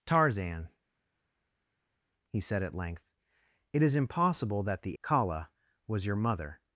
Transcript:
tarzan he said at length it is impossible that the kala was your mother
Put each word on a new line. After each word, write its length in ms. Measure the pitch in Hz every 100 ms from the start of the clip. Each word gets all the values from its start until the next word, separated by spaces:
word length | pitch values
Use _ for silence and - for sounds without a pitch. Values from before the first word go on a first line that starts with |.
| -
tarzan 600 | 165 151 101 90 82 82 _ _ _ _ _ _ _ _ _ _ _ _ _ _ _ _
he 100 | 107
said 220 | - 101
at 140 | 92 90
length 360 | 87 85 _ _ _ _ _ _ _
it 100 | 147
is 140 | 151 143
impossible 680 | 131 - 180 170 110 104
that 220 | 101 95
the 140 | 95 -
kala 480 | - 147 98 80 78 _ _ _ -
was 180 | 107
your 120 | 98 101
mother 440 | 113 92 73 80 _